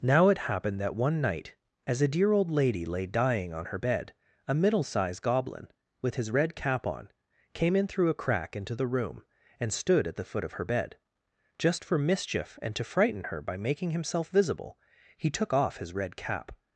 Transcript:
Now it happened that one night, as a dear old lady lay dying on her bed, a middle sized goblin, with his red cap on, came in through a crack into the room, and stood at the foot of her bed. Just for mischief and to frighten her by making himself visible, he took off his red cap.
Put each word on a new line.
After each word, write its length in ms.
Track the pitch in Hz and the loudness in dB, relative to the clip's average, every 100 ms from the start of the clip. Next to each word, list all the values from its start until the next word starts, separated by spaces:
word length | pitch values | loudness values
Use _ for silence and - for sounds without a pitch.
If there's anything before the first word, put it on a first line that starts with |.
Now 280 | 127 147 185 | 6 6 6
it 200 | 190 - | 4 0
happened 320 | 98 104 98 | 0 -2 -2
that 140 | 98 | -2
one 260 | 101 131 160 | 0 0 2
night, 320 | 127 82 - _ _ _ | 0 -2 -8 _ _ _
as 160 | - 127 | -4 0
a 60 | 143 | 2
dear 240 | 156 202 | 4 4
old 180 | 208 175 | 4 4
lady 360 | 147 135 98 | 4 4 2
lay 200 | 82 87 | -2 -2
dying 480 | 92 110 131 117 90 | 0 2 2 2 -2
on 120 | 80 | -6
her 120 | 87 | -6
bed, 380 | 92 123 101 - _ _ _ - | -4 -2 -2 -4 _ _ _ -2
a 80 | |
middle 280 | 143 190 214 | 2 2 2
sized 400 | 143 107 92 90 | 0 0 -2 -2
goblin, 440 | 120 127 127 - - _ _ _ | 0 0 -2 -10 -14 _ _ _
with 140 | 127 | -4
his 160 | - 110 | -2 0
red 240 | 123 165 | 2 0
cap 320 | - 143 131 - | -2 -2 -2 -2
on, 220 | 64 55 _ _ _ _ | -6 -12 _ _ _ _
came 220 | - 170 | -2 2
in 120 | 196 196 | 2 2
through 220 | - 170 | 2 2
a 60 | |
crack 400 | 156 - 101 80 | 2 0 0 -2
into 220 | 104 98 117 | -8 -6 -2
the 100 | 127 | 0
room, 360 | 127 107 82 _ _ _ _ | 0 -2 -6 _ _ _ _
and 140 | 113 | -4
stood 340 | - - 180 85 | -2 4 4 2
at 80 | |
the 100 | 80 | -4
foot 200 | 92 110 | -4 -4
of 80 | 80 | -4
her 120 | - | -6
bed. 340 | 87 120 - - _ _ _ _ _ - | -2 -2 -2 -12 _ _ _ _ _ 0
Just 260 | 165 175 | 0 0
for 140 | - 160 | -2 0
mischief 640 | 143 190 - 92 78 - | 2 0 -2 -6 -6 -8
and 140 | 117 110 | -8 -6
to 80 | |
frighten 400 | 120 - 233 101 | -4 2 2 0
her 160 | - 78 | -6 -6
by 160 | 73 92 | -6 -4
making 340 | 110 147 175 | -4 -2 -2
himself 380 | 165 160 170 165 | -4 -2 -4 2
visible, 480 | 190 170 85 - - _ _ _ _ | 2 2 -2 -6 -16 _ _ _ _
he 140 | 156 | -2
took 240 | - - | 0 0
off 240 | 131 135 - | 2 0 -2
his 160 | 87 | -6
red 200 | 90 95 | -4 -4
cap. 400 | - - 95 - - _ | -6 -6 -6 -6 -20 _